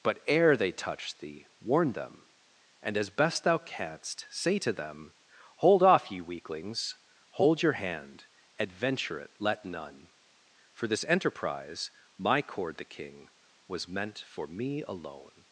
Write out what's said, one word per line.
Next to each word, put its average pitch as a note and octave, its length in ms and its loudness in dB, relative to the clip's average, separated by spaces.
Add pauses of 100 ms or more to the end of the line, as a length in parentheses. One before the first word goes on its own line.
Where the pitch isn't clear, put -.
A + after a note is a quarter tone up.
But - 240 0
ere D3+ 300 6
they G2 140 2
touch - 460 -8
thee D2 300 -14 (120)
warn C#3 320 2
them, C#2+ 340 -10 (560)
and G#2+ 160 -4
as G#2 120 0
best D#3+ 340 2
thou E3 140 4
canst, - 720 -10
say - 280 0
to B2 140 -2
them: D2+ 420 -8 (440)
'Hold F3+ 260 8
off! F3+ 280 8
ye F2+ 100 -6
weaklings; E2+ 760 -8 (340)
hold D#3 300 4
your D#3+ 120 4
hand! D2+ 540 -6 (300)
Adventure G#2 600 -2
it C#2+ 200 -14
let G#2 260 0
none, D#2 460 -10 (640)
For - 160 -6
this G#2+ 180 0
enterprise, E2 840 -2 (260)
my A2+ 260 2
cord E2 360 -6
the D#2 60 -12
King, C#2+ 460 -16 (360)
Was F2+ 220 -8
meant G2+ 300 -6
for - 280 -10
me B2+ 360 -6
alone.' D2 680 -12